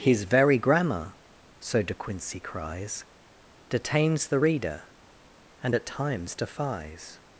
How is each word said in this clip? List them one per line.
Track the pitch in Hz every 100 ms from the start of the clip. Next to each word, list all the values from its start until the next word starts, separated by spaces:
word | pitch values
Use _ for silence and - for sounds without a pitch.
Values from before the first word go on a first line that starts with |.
His | 135 117
very | 92 127 143 131
Grammar, | 123 160 175 92 80 - - - - -
so | - 117
De | 98
Quincey | 101 - 92 - 92
cries, | - 92 80 85 104 - - - - - - - -
"Detains | 123 - 151 156 156 -
the | 139
Reader, | 156 156 85 76 - - - - - - - -
and | 127
at | 120 -
times | - 143 110 87 -
defies!"' | 113 - 143 101 78 80 - - -